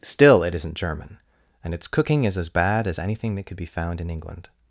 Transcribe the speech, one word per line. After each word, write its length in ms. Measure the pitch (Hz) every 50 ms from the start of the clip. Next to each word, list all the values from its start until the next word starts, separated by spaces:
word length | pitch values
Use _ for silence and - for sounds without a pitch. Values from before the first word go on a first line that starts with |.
Still, 420 | - - - - 143 143 123 92 82
it 120 | 87 85
isn't 200 | 82 78 82 80
German, 420 | - 95 85 76 76 67 71 95 - _ _ _ _ _ _ _ _ -
and 100 | 85 85
its 140 | 85 -
cooking 360 | - - - 151 - 151 147 127
is 140 | 104 92
as 120 | 95 85 80
bad 380 | _ 87 85 98 107 113 107
as 100 | 98 82
anything 380 | - 82 98 110 113 - 113 101
that 100 | 98 98
could 120 | - 87
be 80 | 85 85
found 360 | - - 87 82 85 87 82
in 80 | 82 85
England. 400 | 82 80 82 82 85 90 - - _ _ _ _